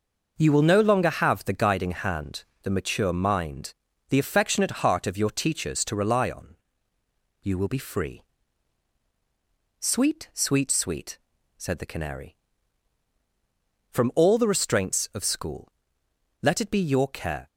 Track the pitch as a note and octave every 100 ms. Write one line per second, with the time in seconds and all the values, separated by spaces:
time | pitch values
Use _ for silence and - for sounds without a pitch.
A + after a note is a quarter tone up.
0 | _ _ _ - D#3 D3 D#3 G3 G#3+ G3
1 | E3+ - D#3+ G#2+ - G2 G#2+ F#2+ F2+ F2
2 | G2+ E2 D2 - _ _ - F#2+ - -
3 | G2 F2 G2 G2 D#2+ C2+ - - _ _
4 | _ C3+ - G3+ G#3+ - F#3 - B2+ F2+
5 | - F#2+ G#2+ - D#3+ D#3 - C2+ - G2+
6 | G2+ B2 G#2+ - - - _ _ _ _
7 | _ _ _ _ G2+ F2+ G2 C3+ - G#2
8 | D2 A1+ _ _ _ _ _ _ _ _
9 | _ _ _ _ _ _ _ _ - -
10 | C#4+ D#4 - - - C#3 C#3 - - D2
11 | - - _ _ _ _ - E2+ - E2+
12 | D2+ C#2+ - _ _ _ _ _ _ _
13 | _ _ _ _ _ _ _ _ _ -
14 | B2 D#3 F3 A3+ A3+ G3 - G#2+ F#2+ -
15 | - - - - E2 C2 - _ _ _
16 | _ _ _ _ C3+ F3 A3+ G#3 E3+ C3
17 | C3+ - F2 D2 C2